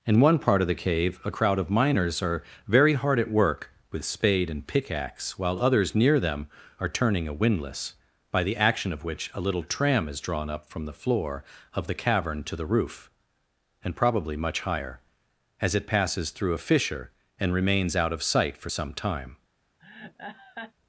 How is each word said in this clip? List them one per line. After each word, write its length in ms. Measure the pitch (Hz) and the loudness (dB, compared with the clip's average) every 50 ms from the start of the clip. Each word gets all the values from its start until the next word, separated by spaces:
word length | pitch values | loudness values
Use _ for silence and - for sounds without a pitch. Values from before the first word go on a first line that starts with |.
| _ | _
In 120 | - 107 110 | 6 6 8
one 200 | 135 151 170 147 | 8 8 6 4
part 240 | - 123 104 95 92 | 4 4 4 4 4
of 40 | |
the 80 | 82 87 | 2 0
cave 440 | - - 95 85 82 85 92 90 - - | 0 0 0 2 2 2 0 -2 -4 -8
a 80 | - | -8
crowd 280 | 92 - 113 104 98 95 | -2 0 0 2 2 0
of 100 | 85 80 | 0 0
miners 540 | 98 110 131 147 139 104 90 85 80 - 95 | 2 2 2 2 2 2 0 0 -2 -2 -2
are 200 | 85 85 80 - - - - _ | -2 -2 -4 -6 -12 -20 -18 _
very 280 | - 101 127 147 151 151 | 4 6 6 6 6 4
hard 240 | 127 135 143 139 120 | 2 0 0 0 0
at 100 | 110 - | 0 2
work 420 | 110 107 101 82 73 - - - _ _ _ _ | 4 4 4 4 2 -2 -8 -18 _ _ _ _
with 120 | - 80 - | -8 -6 -6
spade 460 | - - - - 104 98 92 90 80 | -6 -4 0 2 2 2 2 0 -2
and 160 | 78 73 73 | -4 -8 -8
pickaxe, 720 | - - 139 - - 82 73 69 - - - - - - | -2 -2 -2 0 0 -6 -4 -6 -6 -10 -10 -12 -12 -8
while 240 | - 92 90 92 95 | -4 -2 -2 0 2
others 320 | 120 131 131 110 95 80 - | 2 2 4 2 2 2 2
near 260 | 107 117 139 156 135 | 2 4 4 4 2
them 280 | 90 82 73 73 73 - - - - - _ - | 0 -2 -4 -4 -8 -12 -14 -20 -20 -20 _ -6
are 100 | 92 87 | -6 -4
turning 380 | - - 127 113 104 90 80 | 0 0 0 2 2 0 -2
a 60 | 78 73 | -4 -2
windlass, 600 | 78 107 117 107 82 71 69 67 - - - - _ _ _ _ _ _ _ | 0 2 2 2 0 -2 -6 -8 -10 -10 -10 -12 _ _ _ _ _ _ _
by 120 | - 92 90 | -2 0 0
the 140 | 92 113 | 0 0
action 340 | - 107 113 113 - - 98 82 | 4 4 4 4 2 -2 -4 -4
of 100 | 76 - | -4 -6
which 260 | 82 80 - - - - | -6 -6 -6 -8 -8 -6
a 60 | 101 | -4
little 220 | 90 98 92 87 80 | -2 -2 -2 -2 -4
tram 460 | - - - 143 143 139 110 82 76 | -4 -4 -2 0 2 2 0 0 -2
is 120 | 71 71 | -8 -8
drawn 280 | - - 85 76 76 76 | -6 -4 -4 -4 -4 -4
up 180 | 76 76 - | -6 -8 -10
from 180 | _ - 85 78 | _ -10 -8 -8
the 80 | 76 71 | -8 -10
floor 500 | - - 127 123 107 82 73 69 69 - - - - - _ - | -6 -2 0 0 0 0 -4 -8 -8 -12 -16 -20 -20 -20 _ -6
of 100 | 101 87 | -6 -4
the 80 | - 90 | -4 -6
cavern 500 | - - 123 113 98 82 80 76 76 73 | -2 0 0 0 2 0 -2 -6 -6 -6
to 100 | - - | -8 -6
the 100 | 80 80 | -6 -2
roof, 460 | 78 107 117 78 - - - - - _ _ _ _ _ _ _ _ _ _ _ _ _ _ - | 0 0 0 0 -2 -8 -18 -20 -20 _ _ _ _ _ _ _ _ _ _ _ _ _ _ -8
and 120 | 92 80 | -8 0
probably 420 | - 123 120 113 104 82 78 76 | 2 2 2 2 0 -2 -2 -4
much 240 | 76 80 82 80 - | -2 -2 -2 -2 -2
higher, 400 | - 95 85 76 69 65 65 - _ _ _ _ _ _ _ _ _ _ _ _ | -4 -4 -4 -4 -4 -8 -12 -16 _ _ _ _ _ _ _ _ _ _ _ _
as 140 | 110 92 85 | -2 0 0
it 120 | 101 - | 0 0
passes 440 | - 113 104 95 87 - 95 82 - | 2 0 0 2 0 -2 -4 -6 -6
through 220 | - - 101 90 85 | -6 -4 -2 -2 -2
a 60 | 80 | -2
fissure 520 | - - 160 139 - - 78 69 62 - _ _ _ _ _ - | 2 2 2 2 2 -2 -6 -8 -10 -14 _ _ _ _ _ -4
and 140 | 101 92 87 | -2 0 0
remains 420 | 92 92 98 98 98 92 87 78 | 2 2 2 2 2 0 0 0
out 180 | 90 82 80 82 | 0 0 0 -2
of 100 | 78 - | -4 -4
sight 340 | - - 131 92 73 69 | 0 2 2 2 0 -4
for 140 | - - 80 | -8 -10 -8
some 240 | - - 76 69 | -6 -6 -6 -6
time. 460 | 69 - - 104 85 69 65 65 69 _ _ _ _ _ _ _ _ _ - 185 214 226 220 - _ - - 208 214 - - - _ 233 226 226 _ _ _ | -8 -6 -4 -4 -4 -4 -8 -12 -16 _ _ _ _ _ _ _ _ _ -20 -20 -20 -18 -18 -18 _ -16 -16 -16 -16 -18 -20 -20 _ -16 -16 -16 _ _ _